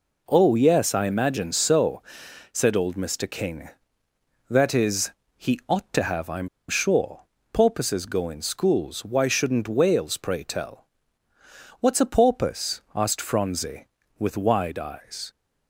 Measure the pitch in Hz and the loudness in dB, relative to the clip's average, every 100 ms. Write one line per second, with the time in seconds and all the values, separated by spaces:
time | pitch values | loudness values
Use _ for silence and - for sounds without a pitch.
0 | _ _ - 160 185 117 139 170 120 98 | _ _ 2 6 6 6 6 4 2 0
1 | 101 101 135 131 85 85 - 156 98 64 | 0 0 0 -2 -4 -2 2 2 2 -2
2 | - - - - - - 123 104 90 92 | -16 -20 -20 -20 -12 0 2 2 -2 -4
3 | 92 - 98 - 98 80 69 _ _ _ | -6 -6 -8 -6 -8 -8 -14 _ _ _
4 | _ _ _ _ _ 123 139 131 107 98 | _ _ _ _ _ 2 2 2 2 0
5 | - _ _ _ - 120 - 190 - - | -6 _ _ _ -4 -4 -2 -4 0 -2
6 | 95 85 82 87 92 _ - - - 160 | 0 -4 -6 -8 -8 _ -6 -2 2 2
7 | 76 - _ _ _ - 226 226 - 95 | 0 -10 _ _ _ 2 2 2 -4 -4
8 | 90 95 85 78 - - 190 127 71 - | -2 -2 -2 -8 -8 -2 2 2 -2 -12
9 | 101 127 135 - 135 123 110 110 180 147 | -4 0 0 0 0 0 0 2 2 2
10 | 76 - - 87 - - 69 - _ _ | -2 -8 -4 -6 -4 -8 -8 -14 _ _
11 | _ _ _ _ - - - - 254 - | _ _ _ _ -20 -20 -20 0 0 2
12 | 269 - 247 247 104 - - - _ 104 | 2 4 4 4 -4 -4 -8 -10 _ -2
13 | 107 - - 110 98 87 78 69 _ _ | -2 -2 -2 0 0 -4 -8 -10 _ _
14 | _ _ 104 104 101 110 87 82 76 - | _ _ -4 0 2 2 0 -6 -10 -12
15 | - - - _ _ _ | -16 -14 -14 _ _ _